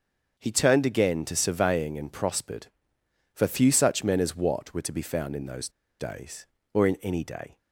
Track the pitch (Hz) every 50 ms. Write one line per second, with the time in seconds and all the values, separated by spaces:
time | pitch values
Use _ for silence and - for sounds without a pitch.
0 | _ _ _ _ _ _ _ _ - 117 107 - - 131 131 143 139 131 104 113
1 | 104 92 85 80 78 - 87 - - 101 87 85 98 92 90 85 78 76 76 73
2 | 73 73 - - 104 92 - - - - - 57 - _ _ _ _ _ _ _
3 | _ _ _ _ _ _ _ - 107 95 - - 127 135 139 - 143 117 - -
4 | 110 104 95 92 90 82 78 87 90 85 69 - - - - 85 - - 78 85
5 | 76 - - 82 76 69 71 71 69 65 64 64 64 - _ _ _ _ _ _
6 | - 57 50 - 65 - - - - _ _ _ _ _ _ 104 101 95 95 -
7 | - 98 90 85 78 - - - - - - _ _ _